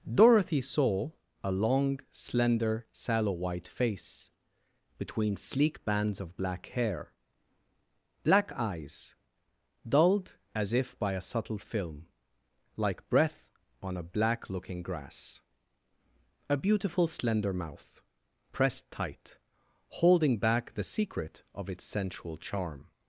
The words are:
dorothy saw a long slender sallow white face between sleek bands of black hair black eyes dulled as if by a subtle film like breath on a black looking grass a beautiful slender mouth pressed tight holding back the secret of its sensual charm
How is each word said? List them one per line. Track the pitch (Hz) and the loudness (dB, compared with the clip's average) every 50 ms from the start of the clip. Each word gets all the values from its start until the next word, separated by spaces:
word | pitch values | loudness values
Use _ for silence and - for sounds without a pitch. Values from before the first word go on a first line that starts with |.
| _ 110 | _ 0
dorothy | 113 131 214 247 240 214 185 - 160 139 | 6 6 8 8 8 6 4 2 -2 -2
saw | 120 - - - 139 113 95 95 120 160 - _ _ _ _ _ - | -2 0 0 2 2 2 2 0 -2 -4 -8 _ _ _ _ _ -2
a | 98 | -2
long | 95 95 104 113 131 135 139 139 139 135 - _ | 0 2 2 2 2 2 2 0 -2 -4 -8 _
slender | - - - - - 120 120 120 117 110 113 110 110 113 - _ | -12 -10 -8 -2 0 2 4 4 2 2 2 0 0 -2 -4 _
sallow | _ - - - 113 113 107 104 92 | _ -8 -2 0 0 2 2 0 0
white | 85 90 90 90 90 - | 0 -2 -2 -2 -4 -6
face | - - - 127 117 104 90 - - - - - - _ _ _ _ _ _ _ _ _ _ _ _ _ | -10 -2 0 0 0 0 -2 -4 -6 -6 -6 -10 -14 _ _ _ _ _ _ _ _ _ _ _ _ _
between | - 104 - - 113 107 107 101 | -8 -8 -4 0 0 2 2 0
sleek | 92 - - - 131 147 156 - - _ | 0 -4 -4 2 2 2 2 0 -4 _
bands | - 104 104 104 107 101 - | 0 0 2 2 0 -2 -2
of | 95 85 - | -6 -8 -4
black | - 95 92 90 87 - - - | -4 -2 -2 -2 -4 -8 -8 -4
hair | 123 120 110 90 76 - - _ _ _ _ _ _ _ _ _ _ _ _ _ _ _ _ _ _ _ _ _ _ _ | -2 -2 -2 -2 -4 -8 -12 _ _ _ _ _ _ _ _ _ _ _ _ _ _ _ _ _ _ _ _ _ _ _
black | 151 185 202 202 - - | 4 4 4 2 -2 -4
eyes | - 120 104 90 82 76 71 - - - - - _ _ _ _ _ _ _ _ _ _ _ _ _ _ | -4 -2 -2 -2 -6 -8 -10 -10 -10 -10 -12 -14 _ _ _ _ _ _ _ _ _ _ _ _ _ _
dulled | 117 131 143 165 180 196 208 185 - - _ _ _ _ | 2 4 6 6 6 4 2 -2 -8 -20 _ _ _ _
as | 110 104 98 110 | -2 -2 2 2
if | 123 127 - - | 0 0 -2 -6
by | _ 107 98 98 | _ -2 -2 -2
a | 95 - | -2 -4
subtle | - - 117 107 - 110 101 | -2 -4 -4 -2 -2 -6 -6
film | - - - 107 90 82 76 73 78 _ _ _ _ _ _ _ _ _ _ _ _ _ _ | -6 -4 -4 -2 -2 -2 -6 -10 -14 _ _ _ _ _ _ _ _ _ _ _ _ _ _
like | - 107 101 95 - _ _ | -2 -2 -2 -2 -4 _ _
breath | 120 135 160 156 - - - _ _ _ _ _ _ _ - | 4 4 4 4 0 -10 -20 _ _ _ _ _ _ _ -6
on | 95 92 | -6 -4
a | 90 82 85 | -4 -6 -4
black | - 104 110 113 120 - - - | -2 0 2 2 0 -2 -4 -6
looking | 95 92 - - 90 87 | -6 -6 -4 -6 -8 -6
grass | 85 - 87 76 69 67 - - - - - - _ _ _ _ _ _ _ _ _ _ _ _ _ _ _ _ _ _ _ _ _ - | -4 -6 -6 -6 -8 -8 -6 -6 -4 -4 -6 -8 _ _ _ _ _ _ _ _ _ _ _ _ _ _ _ _ _ _ _ _ _ -4
a | 143 | -4
beautiful | 139 - 196 214 202 - 175 - - 170 | 0 2 0 0 2 0 -2 0 0 0
slender | 160 - - - 117 110 110 104 101 | 0 0 -2 0 0 0 2 0 0
mouth | 92 92 85 78 71 - - - _ - _ _ _ _ _ _ _ _ _ _ - | -2 -2 -4 -6 -8 -14 -18 -20 _ -20 _ _ _ _ _ _ _ _ _ _ 0
pressed | - 135 135 - - - _ | 0 0 2 0 -4 -8 _
tight | - - 95 82 - _ _ - - _ _ _ _ _ _ _ _ _ _ _ - - | -6 -6 -6 -6 -6 _ _ -20 -20 _ _ _ _ _ _ _ _ _ _ _ -4 2
holding | - 175 180 170 156 143 120 | 4 6 6 6 4 2 2
back | 101 113 110 113 120 117 - - | 2 2 2 2 0 -2 -6 -6
the | - 101 | -4 -2
secret | - - - 208 - - 92 80 80 - - _ _ _ | 0 0 0 -2 -2 -2 -6 -6 -6 -12 -18 _ _ _
of | - 95 | -8 -6
its | 98 92 - - | -6 -6 -6 -6
sensual | - - 107 98 95 - - - 87 80 | -4 -2 -2 -2 -2 -6 -8 -8 -8 -8
charm | 80 - - - 101 92 82 76 69 - - _ _ _ | -8 -8 -6 -4 -4 -4 -4 -6 -10 -14 -20 _ _ _